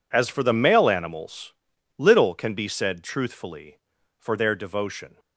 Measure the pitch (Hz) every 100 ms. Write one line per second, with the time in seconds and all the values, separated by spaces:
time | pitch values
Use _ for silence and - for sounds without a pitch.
0 | _ 120 123 - 123 113 139 226 143 92
1 | 85 80 80 - - _ _ _ _ -
2 | 151 226 107 85 113 101 104 - 101 87
3 | - 139 123 - 98 78 76 _ _ _
4 | _ _ - 107 110 101 98 101 101 -
5 | 65 _ _